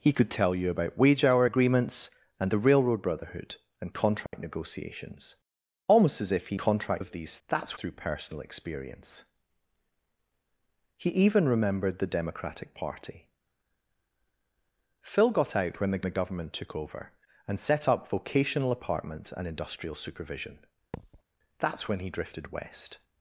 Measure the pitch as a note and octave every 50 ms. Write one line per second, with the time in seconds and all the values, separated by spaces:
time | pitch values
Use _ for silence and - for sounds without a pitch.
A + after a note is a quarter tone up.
0 | _ D3+ C#3+ - A#2+ - - - G2+ F2+ F#2 F#2 F2+ F2+ E2+ E2+ E2+ - - -
1 | C3 C#3+ C#3+ C3+ - C3 B2+ B2 B2 B2 - C3 B2+ B2 B2+ B2+ B2 C#3 - -
2 | - - - _ _ _ _ _ F#2+ F#2+ A2 G#2 G#2+ C3+ C#3 C#3 B2+ B2 A#2 G#2
3 | - F#2 E2 D2+ - - - E2 - _ - - _ _ _ _ F#2 F2+ _ -
4 | - G#2+ G#2+ - - - - - - D#2 - D#2+ D#2+ - - D#2+ D#2+ E2 - -
5 | - - - - - - - _ _ _ _ _ _ _ _ _ _ - G3+ A#3
6 | G3+ D3 - - G#2 F#2 G2 F2 - - G2+ F#2+ - A2 G#2+ G#2 - - F#2+ F2
7 | F#2+ - - E2+ D#2+ - - - _ - D#3+ D#3+ - - - - - F2+ - -
8 | - E2+ D2+ - - - D#2+ D2 C2+ - - - - E2+ D#2 C#2 C2+ C2 - -
9 | - - - - - _ _ _ _ _ _ _ _ _ _ _ _ _ _ _
10 | _ _ _ _ _ _ _ _ _ _ _ _ _ _ _ _ _ _ _ _
11 | - F3 - F#3 F#3+ G#3 G#3 G#3+ E3 C3+ A#2+ A2+ A2 G2+ G2 G2 F#2 F#2+ F2+ -
12 | G2 E2+ - F2 E2 E2 - - - D#2 - - - - _ - E2 D2 - -
13 | - - - - _ _ _ _ _ _ _ _ _ _ _ _ _ _ _ _
14 | _ _ _ _ _ _ _ _ _ _ _ _ _ _ _ _ _ _ _ _
15 | _ - - - A3 B3 G#3 F#3 C#3+ - - G#2 F#2 E2+ - - G2+ G2 G2 F#2
16 | - F#2 F2+ G2 F#2 - F#2 F2 E2 D#2 - - - _ - D#2 D2+ D2 - -
17 | - - _ _ _ _ _ _ _ - G2+ G2 - C#3 D3 D3 - C#3 A#2+ -
18 | - - - F#2+ - - - C#3 C#3 - - D3 C3+ B2+ B2 - - - E2 -
19 | - D#2 D#2 D#2 E2 - - - F2+ E2+ D#2+ D2+ D#2 - - - - E2 D2+ -
20 | - - - - E2 C#2+ D2 C2+ - - C2 - _ _ _ _ _ _ - -
21 | - - - - _ _ _ _ _ _ _ _ D#3 D#3 - - - - G#2+ F#2
22 | F#2 F#2 - F2 - - - E2 D2+ - - - - - - - - - - -
23 | _ _ _ _